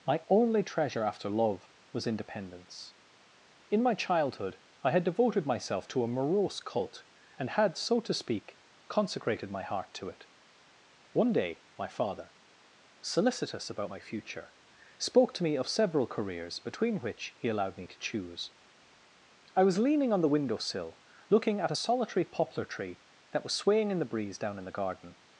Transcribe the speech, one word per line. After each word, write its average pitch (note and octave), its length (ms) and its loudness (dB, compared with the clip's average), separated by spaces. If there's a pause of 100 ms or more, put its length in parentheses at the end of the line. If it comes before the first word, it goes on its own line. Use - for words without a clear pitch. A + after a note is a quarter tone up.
My D3 240 2
only A3 340 4
treasure B2+ 400 0
after G#2 260 -2
love, G#2 400 2 (240)
was A#2 140 -4
independence. G2+ 880 -8 (760)
In G#3+ 140 2
my B3 100 4
childhood C#3 640 0 (220)
I C3 100 2
had F3 120 4
devoted F#3+ 420 2
myself A2 440 -2
to B2+ 140 2
a A2+ 40 2
morose C#3+ 520 0
cult, - 440 -6 (340)
and B2+ 140 -4
had, G3+ 260 2
so - 220 0
to - 140 -4
speak, - 440 -4 (300)
consecrated A#2 640 -2
my G2 120 -6
heart F#2+ 320 -6
to F#2+ 140 -8
it. - 180 -16 (840)
One A3 220 2
day F#2 300 0 (140)
my G2 100 -6
father, F#2 440 -4 (680)
solicitous - 680 -2
about G2+ 220 -6
my F#2+ 100 -10
future, - 540 -10 (440)
spoke - 380 4
to - 80 -4
me D3+ 140 2
of C3 100 0
several D#3+ 400 2
careers F2 520 -6
between - 420 -2
which - 360 -8
he B2 120 -2
allowed G2 280 -2
me F#2 100 -12
to - 120 -20
choose. F2 540 -8 (1040)
I F#3+ 100 6
was F#3+ 140 4
leaning C4+ 340 4
on F#3+ 80 4
the D#3+ 80 6
window C#3 280 2
sill, E2+ 420 -6 (300)
looking G#3 300 4
at D#3+ 140 0
a D3 40 -2
solitary A3 520 0
poplar - 400 -2
tree F#2 340 -8 (320)
that C#3 120 -2
was A#2+ 100 -6
swaying G#3 360 2
in F#3 100 0
the C#3+ 60 0
breeze G#2+ 320 -4
down G2+ 200 -6
in F#2 80 -10
the F#2 60 -10
garden. F#2 460 -6 (240)